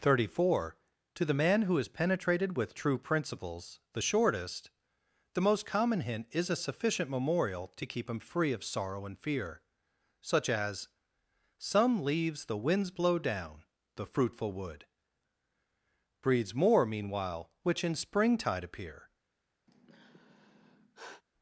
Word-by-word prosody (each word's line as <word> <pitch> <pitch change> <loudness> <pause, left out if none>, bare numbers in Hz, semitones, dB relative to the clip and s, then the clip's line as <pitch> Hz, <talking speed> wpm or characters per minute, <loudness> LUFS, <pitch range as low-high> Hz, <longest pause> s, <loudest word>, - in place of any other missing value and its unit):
Thirty 135 +2 +3
four, 125 - +1 0.4
To 175 - -1
the 150 - +2
man 175 +10 +5
who 185 -4 +2
is - - 0
penetrated 180 +1 +1
with - - -1
true 145 -4 0
principles, 90 - -4
the - - -4
shortest, 220 +2 +1 0.6
the 180 - 0
most 210 +1 +3
common 215 -1 +1
hint 115 -4 -5
is 170 +3 -1
a 175 - +2
sufficient 190 +1 -1
memorial 130 - 0
to - - -6
keep 120 0 -7
him 115 -2 -5
free 170 -6 0
of 110 - -7
sorrow 100 +1 -4
and 100 -1 -11
fear. 125 - -4 0.6
Such - - +1
as: 105 -3 -1 0.7
Some 225 +1 +3
leaves 155 +1 -1
the 110 - -4
winds 180 - +1
blow 175 -1 +2
down: 80 - -5 0.3
the - - -7
fruitful 115 -5 -1
wood 90 -6 -10 1.4
Breeds 120 -5 +2
more 195 - +6
meanwhile, 100 -6 -5
which 175 0 +1
in 170 -2 0
springtide 225 +8 +2
appear. - - -13
150 Hz, 130 wpm, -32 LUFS, -, 1.4 s, more